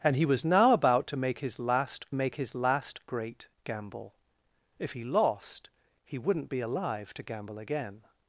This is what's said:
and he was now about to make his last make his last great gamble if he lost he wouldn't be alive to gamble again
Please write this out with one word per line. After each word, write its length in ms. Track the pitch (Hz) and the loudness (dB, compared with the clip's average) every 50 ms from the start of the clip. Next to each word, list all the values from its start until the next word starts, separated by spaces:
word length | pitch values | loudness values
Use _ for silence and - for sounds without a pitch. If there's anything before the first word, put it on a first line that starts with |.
| - | 4
and 120 | 156 135 | 4 4
he 100 | 131 165 | 4 4
was 200 | 139 139 120 - | 4 4 2 4
now 280 | 160 180 190 220 262 240 | 4 6 8 8 8 8
about 320 | 160 143 131 123 127 - | 6 6 6 6 4 2
to 100 | - 151 | 0 -4
make 220 | 135 131 127 123 - | -2 -2 -2 -2 -2
his 200 | 143 123 - - | -6 -8 -6 -4
last 520 | 120 120 123 131 139 - - - - _ 139 | -2 0 2 2 0 -2 -6 -12 -10 _ -2
make 220 | 131 135 131 - | -2 -2 -2 -2
his 200 | - 135 117 - | -4 -8 -6 -4
last 500 | 127 123 127 135 143 - - - - _ | -2 2 2 2 0 -2 -8 -14 -16 _
great 400 | - 131 117 113 113 117 _ - _ _ _ _ | -8 -6 -6 -6 -6 -10 _ -20 _ _ _ _
gamble 500 | - 113 107 104 101 104 107 107 107 _ _ _ _ _ _ _ _ _ _ _ _ _ _ | -6 -6 -6 -6 -8 -10 -12 -12 -14 _ _ _ _ _ _ _ _ _ _ _ _ _ _
if 140 | 175 - | -8 -8
he 100 | - 123 | -8 -8
lost 680 | 113 120 151 208 220 139 107 101 - - - - - - _ _ _ _ _ _ _ | -6 0 2 4 4 4 2 -2 -10 -14 -14 -16 -18 -18 _ _ _ _ _ _ _
he 140 | _ 143 127 | _ -8 -4
wouldn't 300 | 117 165 190 165 135 131 | -2 0 0 0 -2 -4
be 120 | 135 127 | -4 -4
alive 520 | 120 113 127 175 196 143 110 107 104 - - | -2 -2 -4 -4 -2 -4 -4 -6 -8 -10 -12
to 80 | - | -12
gamble 360 | 101 - 117 107 104 104 104 107 | -10 -8 -8 -8 -8 -10 -10 -12
again 440 | 107 104 147 151 127 104 101 110 _ _ _ _ _ | -6 -6 -4 -4 -4 -6 -10 -14 _ _ _ _ _